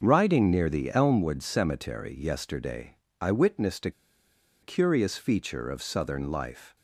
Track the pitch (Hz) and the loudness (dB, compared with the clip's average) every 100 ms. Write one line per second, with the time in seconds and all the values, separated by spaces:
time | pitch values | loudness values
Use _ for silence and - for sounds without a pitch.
0 | 101 156 208 156 101 90 82 73 65 - | 6 4 6 4 6 4 2 0 0 2
1 | 143 123 80 69 - 117 87 67 - 55 | 4 4 2 -4 -4 -2 0 -2 -6 -8
2 | - 67 76 69 - 71 65 60 60 _ | -10 -6 -4 -4 -6 -6 -6 -8 -12 _
3 | _ _ 90 107 190 - 101 - 95 - | _ _ -2 2 2 2 -2 -2 -8 -8
4 | _ _ _ _ _ _ - - 180 147 | _ _ _ _ _ _ -6 0 2 4
5 | 98 - - 101 - 65 60 67 - - | 0 -2 0 -2 -2 -8 -6 -6 -4 -4
6 | 69 69 69 76 62 62 - _ | -2 -4 -4 -4 -6 -12 -20 _